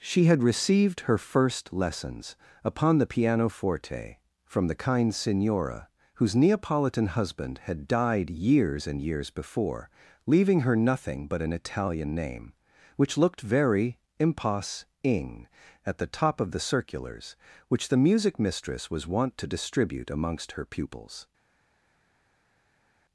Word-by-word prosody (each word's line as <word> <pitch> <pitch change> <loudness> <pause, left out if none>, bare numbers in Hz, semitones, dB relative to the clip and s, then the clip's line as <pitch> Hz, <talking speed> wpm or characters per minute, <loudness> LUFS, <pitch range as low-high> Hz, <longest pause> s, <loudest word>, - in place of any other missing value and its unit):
She 180 -2 +4
had 165 -4 +7
received 195 - +4
her 115 -4 +2
first 130 +4 0
lessons 80 -8 -5 0.3
upon 160 +1 +3
the 130 - +4
pianoforte 115 -2 -1 0.3
from 90 - -1
the 80 - -3
kind 120 - +1
Signora, 100 - -1 0.2
whose 120 - +1
Neapolitan 145 - +3
husband 70 -6 -4
had 80 -6 -6
died 115 - +1
years 85 - +2
and 70 -1 -5
years 75 -1 -4
before, - - -5 0.4
leaving 185 +1 +5
her 125 -3 +3
nothing 110 - 0
but 85 +3 -3
an 80 0 -2
Italian 85 -3 -4
name, 70 -8 -7 0.4
which 140 +1 +1
looked 175 +4 +3
very 120 -1 +2 0.2
impos 110 - -1 0.2
ing - - -2 0.4
at - - -4
the - - -4
top 155 -1 0
of - - -2
the - - -4
circulars 65 -1 -4 0.3
which - - -1
the 135 - +3
music 200 - +4
mistress 100 -5 -3
was 80 -2 -5
wont 120 +8 -1
to - - -7
distribute 65 -3 -2
amongst 80 +2 -5
her - - -7
pupils. - - -10
110 Hz, 130 wpm, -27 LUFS, 80-135 Hz, 0.4 s, had